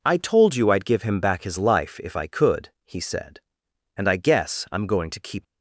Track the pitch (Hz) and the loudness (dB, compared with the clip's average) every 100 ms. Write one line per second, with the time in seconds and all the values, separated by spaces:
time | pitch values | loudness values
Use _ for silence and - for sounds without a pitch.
0 | 143 175 - 226 220 127 107 98 - 113 | 0 0 2 4 4 4 2 2 2 0
1 | 113 101 98 90 98 87 104 98 73 - | 0 0 0 -2 -6 -2 2 2 0 -12
2 | - 82 76 - 143 76 - _ _ 92 | -10 -8 -8 0 2 2 -6 _ _ -12
3 | - - - - _ _ _ _ _ - | -8 -8 -10 -20 _ _ _ _ _ -4
4 | 98 92 135 139 73 - - 92 101 98 | -2 0 2 2 0 -10 -8 -6 -2 -2
5 | 82 - - 104 _ _ | -2 -10 -12 -12 _ _